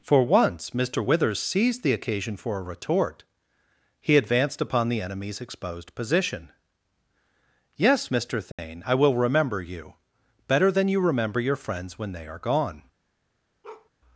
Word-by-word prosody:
For 135 -4 +5
once 85 -8 +3
Mister 125 0 -1
Withers 135 -11 +2
seized 240 +5 +1
the - - +3
occasion 105 -3 -4
for 105 -1 -5
a - - -8
retort; 90 -2 -2 0.7
he 150 - +3
advanced 135 0 +3
upon 120 -2 +1
the 120 -2 -1
enemy's 100 +4 -7
exposed 90 -7 -10
position. 170 - -1 1.2
"Yes, 275 - +3
Mister 120 -3 -1
Thane, 85 -1 -13
I 125 - +2
will 140 0 +5
remember 120 -3 +1
you, 85 -2 -12 0.5
better 185 +9 +5
than 195 +1 +2
you 195 0 +2
remember 125 - +1
your 130 +4 +1
friends 90 -9 -8
when 105 -2 -7
they 85 -4 -11
are 80 +2 -12
gone." 75 -2 -1
120 Hz, 145 wpm, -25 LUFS, 95-140 Hz, 1.2 s, For